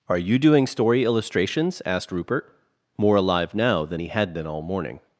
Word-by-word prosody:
"Are 90 - +1
you 100 +9 +1
doing 150 -2 +6
story 120 0 +2
illustrations?" 120 - -1
asked 90 0 -3
Rupert, 85 -2 -5 0.4
more 105 -1 +3
alive 90 -3 +1
now 110 -6 +1
than 80 +2 -7
he 85 0 -7
had 105 -4 -2
been 80 -2 -7
all 75 0 -7
morning. 95 +3 -6
100 Hz, 185 wpm, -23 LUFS, 85-120 Hz, 0.4 s, doing